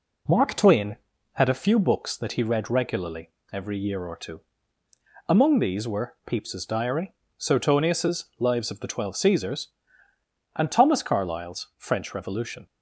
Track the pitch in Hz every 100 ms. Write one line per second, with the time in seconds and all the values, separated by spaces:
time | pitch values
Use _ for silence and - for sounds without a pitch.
0 | _ _ - 185 269 - 208 127 104 107
1 | _ _ _ - 127 131 196 226 156 101
2 | - - 110 - 110 113 107 123 123 104
3 | 87 82 82 _ _ 101 101 101 101 98
4 | 90 85 - 80 _ _ _ _ _ _
5 | _ - - 180 294 277 110 95 113 104
6 | 120 _ - 117 - 98 - 110 120 143
7 | 190 _ _ _ - 135 - 143 160 165
8 | 170 175 - _ 120 120 110 104 - -
9 | 101 - 196 175 92 143 - _ _ _
10 | _ _ _ _ _ - 156 - 277 302
11 | - 104 92 82 87 90 - _ - 107
12 | - 95 98 98 117 - 92 _